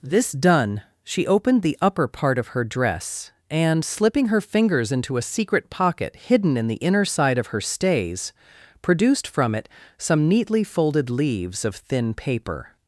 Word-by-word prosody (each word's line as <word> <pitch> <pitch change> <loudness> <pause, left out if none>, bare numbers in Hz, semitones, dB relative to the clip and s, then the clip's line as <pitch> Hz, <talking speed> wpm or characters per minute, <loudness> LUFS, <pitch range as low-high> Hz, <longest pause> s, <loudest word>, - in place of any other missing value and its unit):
This 200 - +1
done, 135 - +3 0.2
she 180 - -2
opened 230 +6 +4
the 155 -6 -1
upper 190 -2 +2
part 135 -3 -1
of 120 - -5
her 125 - -2
dress, 120 +2 -3 0.2
and, 160 0 +2
slipping 230 +5 +2
her 215 -1 +2
fingers 175 - +1
into 130 0 -2
a 120 - -1
secret 220 - -2
pocket 180 -2 -1
hidden 200 - +2
in 115 -1 -2
the 110 - -3
inner 200 +5 +2
side 140 -7 +2
of 125 - -1
her 110 - -4
stays, 95 - -1 0.5
produced 225 +10 +3
from 120 -7 0
it 110 - -6 0.3
some 155 -2 +2
neatly 220 +1 +2
folded 155 -8 0
leaves 110 -7 -2
of 105 -3 -2
thin 115 +3 -3
paper. 120 -2 -6
150 Hz, 170 wpm, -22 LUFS, 120-195 Hz, 0.5 s, opened